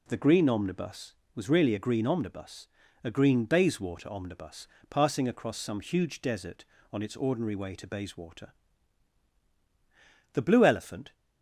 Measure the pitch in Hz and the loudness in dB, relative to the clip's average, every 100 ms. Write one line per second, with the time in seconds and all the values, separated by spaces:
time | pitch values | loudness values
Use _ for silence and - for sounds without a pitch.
0 | - 113 139 180 147 110 98 90 95 - | -6 2 6 6 6 2 0 -4 -10 -12
1 | - _ _ - 98 170 143 104 123 113 | -20 _ _ -12 0 4 4 2 0 0
2 | 117 175 92 78 - - - _ _ _ | 0 0 -4 -10 -16 -20 -20 _ _ _
3 | 123 123 139 127 110 165 185 - 92 85 | -6 4 4 4 4 4 2 0 -8 -8
4 | - 101 90 87 80 - - _ _ 143 | -10 -10 -10 -12 -16 -16 -20 _ _ 2
5 | 147 147 127 - 113 - - 104 - 175 | 2 2 -2 -2 -10 -8 -8 -8 -2 -2
6 | 170 - 135 107 87 - - _ _ 107 | -2 -4 -6 -6 -8 -14 -20 _ _ -8
7 | 104 - 135 117 113 101 95 92 92 101 | -8 -4 -2 -2 -4 -4 -6 -10 -10 -8
8 | 101 - 85 - - _ _ _ _ _ | -8 -10 -16 -16 -20 _ _ _ _ _
9 | _ _ _ _ _ _ _ _ _ _ | _ _ _ _ _ _ _ _ _ _
10 | _ _ _ - 120 240 190 101 - 95 | _ _ _ -2 4 6 8 4 -4 -14
11 | - _ _ _ | -14 _ _ _